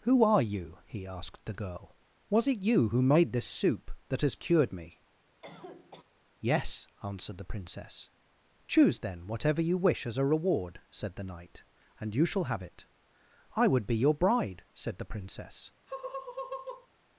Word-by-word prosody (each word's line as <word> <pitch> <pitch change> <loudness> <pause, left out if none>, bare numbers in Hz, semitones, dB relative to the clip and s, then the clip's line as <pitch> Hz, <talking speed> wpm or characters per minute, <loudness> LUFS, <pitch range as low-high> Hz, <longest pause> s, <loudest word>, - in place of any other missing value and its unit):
'Who 250 +2 +5
are 215 -1 +6
you?' 95 -7 -6
he 100 -4 -10
asked 95 -2 -6
the 110 - -6
girl; 95 -3 -10 0.3
'was 225 +5 +4
it 250 -8 0
you 205 - +4
who 125 +3 +2
made 150 +5 +5
this 120 -1 +3
soup - - +4 0.2
that 130 - -1
has 145 -3 +3
cured 155 - +2
me?' 85 -2 -13 1.3
'Yes,' - - +1 0.2
answered 100 -3 -2
the 95 -3 -13
princess. 95 -3 -5 0.6
'Choose, - - +6
then, 90 -2 -8
whatever 150 +9 0
you 170 +2 +1
wish 185 -7 +2
as 120 +2 -2
a 135 - +2
reward,' 155 - 0
said - - -2
the 100 - -8
knight, 90 -2 -14 0.4
'and 110 -1 -6
you 155 +7 +4
shall 190 0 0
have 110 - -4
it.' 90 - -15 0.7
'I - - +5
would 125 -6 +2
be 115 - +1
your 140 +7 +4
bride!' 150 - 0
said - - -3
the - - -9
princess. 100 -3 -4
115 Hz, 160 wpm, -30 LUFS, -, 1.3 s, are